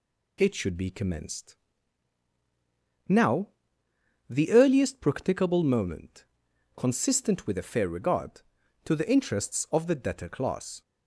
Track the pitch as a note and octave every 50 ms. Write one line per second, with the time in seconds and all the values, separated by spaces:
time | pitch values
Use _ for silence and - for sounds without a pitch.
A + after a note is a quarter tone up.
0 | _ _ _ _ _ _ _ - F#3+ G3+ - - - G2 F2 F2 F#2 F#2 - -
1 | - F#2 E2+ D#2 - - - - - - - _ _ _ _ _ _ _ _ _
2 | _ _ _ _ _ _ _ _ _ _ _ _ _ _ _ _ _ _ _ _
3 | _ - F3+ A#3 A3 A#2+ A#2 E3 G3+ _ _ _ _ _ _ _ _ _ _ _
4 | _ _ _ _ _ _ A#2+ C3+ D#3+ - G#3 A#3 C4+ C#4+ C4 C4+ C#4 B3+ - _
5 | - D3 C#3 - - - F#3 - F#3+ F3 F3 F3 E3+ C#3 B2 A#2 G2 F2 D#2+ -
6 | - - _ - _ _ _ _ _ _ _ _ _ _ _ - - B2+ B2 -
7 | - - B3+ - - - F#3+ - - - G2 F2+ F2+ - - A#2 G2+ F2+ E2 F2
8 | A2+ F3 E3+ F#2+ - - _ - _ _ _ _ _ _ _ _ _ - E3 D3
9 | - - C4 C#4 - - - G2+ - - - - - _ - D#3+ E3 E3+ F3 C#3
10 | - G2 F2 - F2+ E2+ - - B2+ A#2 D#2 - - - - - _ _ _ _
11 | _